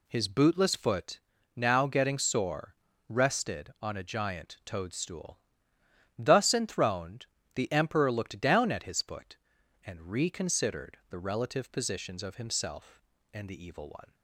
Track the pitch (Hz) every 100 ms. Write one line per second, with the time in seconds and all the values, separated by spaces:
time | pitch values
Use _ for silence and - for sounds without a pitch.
0 | _ 120 110 113 151 170 190 - 120 92
1 | - - _ _ _ - 120 127 139 139
2 | 135 139 - 123 90 78 - _ _ _
3 | _ 110 135 - - 82 - - 107 101
4 | 95 113 104 87 - - - 104 92 -
5 | - 80 - - _ _ _ _ _ _
6 | _ - 117 185 - 233 226 - 123 92
7 | 82 110 - _ _ - 127 151 160 160
8 | 139 117 - 101 131 196 240 101 - 85
9 | - - - - _ _ _ _ - 85
10 | 82 110 170 - 185 - 113 78 67 -
11 | _ 90 95 107 123 135 123 - 117 95
12 | - 90 98 - 117 - 90 76 - -
13 | _ _ _ 104 98 85 87 80 73 -
14 | - _